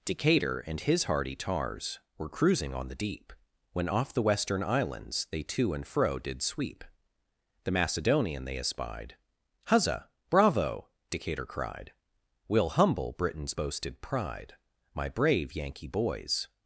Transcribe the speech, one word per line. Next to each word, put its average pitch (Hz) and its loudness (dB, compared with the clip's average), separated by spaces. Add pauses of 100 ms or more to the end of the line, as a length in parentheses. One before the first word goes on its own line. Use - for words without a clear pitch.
Decatur 85 2
and 80 -4
his 170 2
hardy 69 0
tars 65 -4 (180)
were 78 -6
cruising 113 2
on 65 -4
the 65 -8
deep, - -8 (400)
When 87 0
off 110 0
the 120 2
Western 104 2
Islands 78 -2
they 78 -4
to 107 0
and 71 -4
fro 95 0
did 65 -6
sweep, - -6 (840)
The 92 0
Macedonian 87 2
they 65 -4
espied, 57 -6 (500)
"Huzza! - 2 (240)
bravo!" 117 4 (240)
Decatur 73 -4
cried, - -8 (560)
"We'll 101 2
humble 85 4
Britain's 78 -2
boasted 71 -4
pride, 65 -6 (400)
My 71 -2
brave 110 2
Yankee 71 -6
boys." 71 -2 (180)